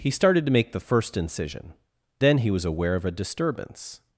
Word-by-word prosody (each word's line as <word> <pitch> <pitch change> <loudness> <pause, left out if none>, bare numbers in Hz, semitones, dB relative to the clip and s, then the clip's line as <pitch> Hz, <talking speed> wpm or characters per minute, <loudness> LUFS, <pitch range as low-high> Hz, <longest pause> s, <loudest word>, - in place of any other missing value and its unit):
He 140 - -1
started 170 +3 +3
to - - +2
make 120 -3 +3
the 95 - -5
first 115 +2 -1
incision. 80 -2 -7 0.5
Then 140 +1 +6
he 115 -5 0
was 90 -2 -1
aware 85 +1 -2
of 90 - -2
a 90 - -1
disturbance. 85 - -6
110 Hz, 200 wpm, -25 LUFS, 90-135 Hz, 0.5 s, Then